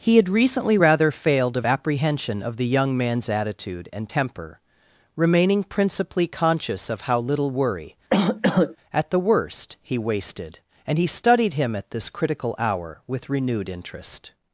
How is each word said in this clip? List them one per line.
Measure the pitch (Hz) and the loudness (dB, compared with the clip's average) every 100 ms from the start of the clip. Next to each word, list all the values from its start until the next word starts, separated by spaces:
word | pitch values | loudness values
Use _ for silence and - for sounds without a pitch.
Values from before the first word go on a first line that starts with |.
He | - | 6
had | 226 180 | 6 6
recently | 208 254 262 208 214 | 2 2 0 0 4
rather | 160 156 156 | 6 6 4
failed | - 165 139 123 127 | 2 2 2 2 0
of | |
apprehension | 113 135 160 143 156 147 - 104 | 0 0 0 0 0 -2 -4 -4
of | 107 117 | -6 -4
the | 123 | 0
young | 135 135 127 | 2 2 0
man's | 123 120 117 | 0 -2 -2
attitude | 107 107 101 104 87 - | -2 -2 -6 -10 -10 -10
and | 104 110 | -10 -4
temper, | 151 135 - 80 - _ _ _ _ _ | -2 -2 -6 -14 -16 _ _ _ _ _
remaining | - 165 175 185 202 | 0 4 4 4 2
principally | 196 - 196 - 180 - 170 | -2 0 0 0 -4 -2 -2
conscious | - 165 165 - 95 - | 2 0 2 -2 -6 -6
of | 110 | -6
how | - 123 | 0 0
little | 120 143 143 | 0 -2 0
worry, | 127 131 90 73 _ _ 196 190 - 196 - 170 - _ | 0 0 -2 -10 _ _ 2 2 0 0 2 0 -2 _
at | 151 - | -4 0
the | 185 | 0
worst, | 185 196 80 - - - | 2 2 0 -10 -16 -20
he | - 123 | -4 -2
wasted, | 110 104 - - 82 - _ _ - | 0 -2 -4 -12 -12 -14 _ _ -4
and | 156 | 0
he | |
studied | 175 - 233 240 220 | 0 0 4 4 4
him | 143 127 | 0 -2
at | 107 - | -2 -6
this | 117 - | -8 -8
critical | - 160 147 120 - | -4 -4 -2 -4 -2
hour | 113 92 82 78 - | -2 -2 -6 -14 -8
with | 127 - | -8 -2
renewed | 139 127 113 92 | -2 0 -2 -4
interest. | 87 - 78 - - - _ _ | -8 -12 -14 -14 -18 -18 _ _